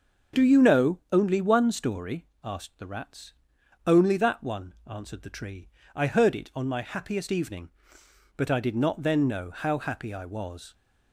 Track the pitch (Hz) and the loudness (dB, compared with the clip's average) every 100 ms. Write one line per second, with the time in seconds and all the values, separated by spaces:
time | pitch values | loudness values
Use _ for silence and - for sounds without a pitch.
0 | _ _ _ - 254 269 240 131 135 180 | _ _ _ 2 6 8 8 8 4 0
1 | _ 185 202 196 190 226 233 - 123 95 | _ 2 4 0 4 4 2 0 -4 -4
2 | 87 160 _ _ 117 95 - _ 92 98 | -8 -10 _ _ -10 -10 -12 _ -12 -12
3 | - - - _ _ _ _ _ - 170 | -12 -20 -20 _ _ _ _ _ 4 4
4 | 190 196 226 - 127 104 90 - - 107 | 6 2 0 -2 -8 -8 -10 -20 -14 -14
5 | 104 92 - - 101 95 - _ _ - | -12 -14 -14 -12 -12 -14 -20 _ _ -4
6 | 143 220 226 113 - 135 131 123 117 196 | -2 2 2 0 -10 -8 -6 -6 -8 -12
7 | - 202 - 185 143 95 87 _ _ - | -6 -8 -4 -4 -4 -10 -14 _ _ -20
8 | _ _ _ - 135 127 120 110 151 - | _ _ _ -8 -2 -2 -2 0 -2 -2
9 | 151 151 139 98 90 - 156 151 - 123 | -2 2 0 -2 -8 -8 -4 -4 -6 -8
10 | 117 101 90 107 90 87 - _ _ _ | -10 -12 -10 -10 -10 -12 -20 _ _ _
11 | _ | _